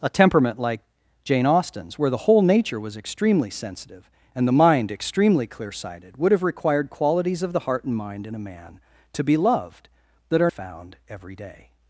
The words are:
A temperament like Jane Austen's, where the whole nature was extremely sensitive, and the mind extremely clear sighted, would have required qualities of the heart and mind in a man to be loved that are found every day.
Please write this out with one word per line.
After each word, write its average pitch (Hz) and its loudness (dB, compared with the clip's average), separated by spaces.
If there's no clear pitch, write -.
A 131 -2
temperament 143 4
like 117 -4
Jane 127 0
Austen's, 139 0
where 147 0
the 123 -2
whole 220 4
nature 185 2
was 107 -10
extremely 175 0
sensitive, 95 -14
and 123 0
the 123 2
mind 139 4
extremely 180 0
clear 107 -12
sighted, 90 -14
would 170 2
have 185 2
required 147 -2
qualities 175 -2
of 175 -6
the 175 0
heart 127 -4
and 123 -4
mind 101 -8
in 110 -12
a 110 -10
man 85 -16
to 147 -4
be 147 2
loved 160 -2
that 165 2
are 170 2
found 90 -8
every 95 -14
day. 92 -18